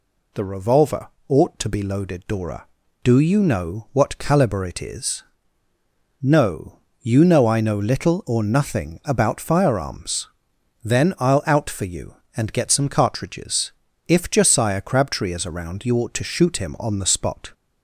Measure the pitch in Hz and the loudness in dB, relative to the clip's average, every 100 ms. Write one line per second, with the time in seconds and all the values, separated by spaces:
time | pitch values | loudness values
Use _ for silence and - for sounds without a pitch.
0 | _ _ _ - 98 98 98 135 147 - | _ _ _ -8 -8 -6 2 2 2 -2
1 | - _ _ 139 175 _ 110 104 98 98 | -10 _ _ 2 2 _ -6 -4 -4 -4
2 | 95 90 - 104 85 58 - _ _ _ | -6 -10 -6 -6 -6 -10 -16 _ _ _
3 | 120 123 160 208 190 101 85 104 - 131 | 4 4 4 2 2 0 -2 -8 -4 0
4 | - - - 147 120 98 92 - - - | 0 -2 2 4 4 0 -6 -8 -10 -8
5 | - - _ _ _ _ _ _ _ _ | -8 -8 _ _ _ _ _ _ _ _
6 | _ _ 131 156 110 80 92 _ _ _ | _ _ 2 4 4 -2 -14 _ _ _
7 | 117 127 180 160 113 113 110 104 101 135 | 2 6 6 6 4 2 0 0 0 0
8 | 170 175 - 113 104 131 143 104 76 82 | 0 -2 -2 -2 0 0 0 -6 -6 -10
9 | - 123 107 - - 165 185 104 71 50 | -6 -2 -2 -2 -2 0 2 0 -6 -10
10 | - - - _ _ _ _ _ 107 123 | -8 -8 -10 _ _ _ _ _ -2 2
11 | 170 185 127 139 160 147 - - 95 85 | 2 0 2 2 2 0 0 -8 -8 -8
12 | 50 - _ - 110 - 110 - 139 - | -14 -20 _ -6 -4 -4 -2 0 0 0
13 | 120 - 98 - - - - _ _ _ | 0 -2 -12 -14 -6 -6 -6 _ _ _
14 | - 175 - - 196 - 110 98 - 131 | 0 0 2 2 4 2 2 -2 0 0
15 | 135 - 98 85 85 85 82 95 120 120 | 0 -2 -4 -4 -6 -8 -8 -6 -2 -2
16 | 117 - 98 - 175 - 85 67 110 101 | -2 -6 -8 2 2 2 -8 -6 -4 -2
17 | 92 - 92 - - _ _ _ | 0 -2 -2 -6 -16 _ _ _